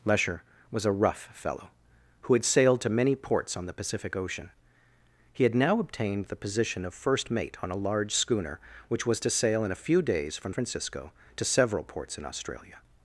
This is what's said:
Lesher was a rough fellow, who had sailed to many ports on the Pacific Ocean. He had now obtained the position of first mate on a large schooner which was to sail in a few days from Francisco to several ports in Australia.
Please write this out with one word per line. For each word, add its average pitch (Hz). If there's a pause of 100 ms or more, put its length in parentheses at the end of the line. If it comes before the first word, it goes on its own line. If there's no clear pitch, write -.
Lesher 101 (280)
was 107
a 104
rough 98
fellow, - (540)
who -
had 120
sailed 131
to 117
many 123
ports -
on 90
the 90
Pacific 104
Ocean. 90 (800)
He 131
had 117
now 160
obtained 101
the 104
position 104
of 90
first -
mate 110
on 92
a 92
large 104
schooner 87 (280)
which 117
was 113
to 120
sail 110
in 95
a 92
few 170
days 82
from 98
Francisco - (240)
to 92
several 104
ports -
in 76
Australia. - (280)